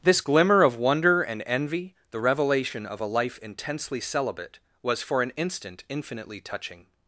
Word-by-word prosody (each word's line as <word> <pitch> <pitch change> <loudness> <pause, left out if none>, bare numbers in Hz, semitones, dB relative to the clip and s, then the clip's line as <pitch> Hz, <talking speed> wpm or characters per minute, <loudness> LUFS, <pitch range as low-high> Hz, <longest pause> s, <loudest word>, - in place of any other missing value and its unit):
This 185 +1 +6
glimmer 170 +5 +6
of 120 - +5
wonder 160 +8 +4
and 110 -1 -6
envy, 155 +9 -3 0.2
the 110 - -6
revelation 130 -3 +1
of 105 +1 -10
a - - -2
life 120 +3 -1
intensely 135 +6 -7
celibate, - - -5 0.2
was - - -1
for 130 -2 0
an 125 0 -4
instant 155 - -6
infinitely 120 -7 -8
touching. 90 -1 -10
130 Hz, 160 wpm, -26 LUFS, 110-155 Hz, 0.2 s, This